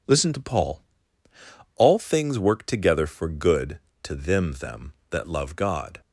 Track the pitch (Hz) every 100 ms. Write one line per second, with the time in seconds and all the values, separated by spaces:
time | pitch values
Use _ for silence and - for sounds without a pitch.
0 | - 139 175 143 - 113 71 - _ _
1 | _ _ _ _ - - - - 123 214
2 | - 160 147 123 98 110 - 110 90 80
3 | 78 - 82 78 87 78 69 - _ _
4 | - 71 73 98 85 69 64 57 - _
5 | _ 85 - 80 71 82 98 80 - -
6 | _